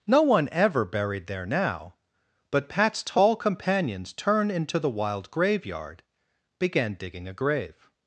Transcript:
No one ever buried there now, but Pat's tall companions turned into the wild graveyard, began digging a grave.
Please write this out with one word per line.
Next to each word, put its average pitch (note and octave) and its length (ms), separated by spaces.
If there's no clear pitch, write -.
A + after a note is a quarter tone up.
No C4+ 140
one G#3+ 280
ever D#3+ 340
buried G2+ 420
there F#2+ 200
now, G2 480
but C#3 200
Pat's G#3+ 320
tall G#3 340
companions F3+ 760
turned G#3 380
into E3+ 300
the D3 100
wild G#2 400
graveyard, G2 720
began C#3 360
digging F2+ 340
a F#2+ 60
grave. C3 560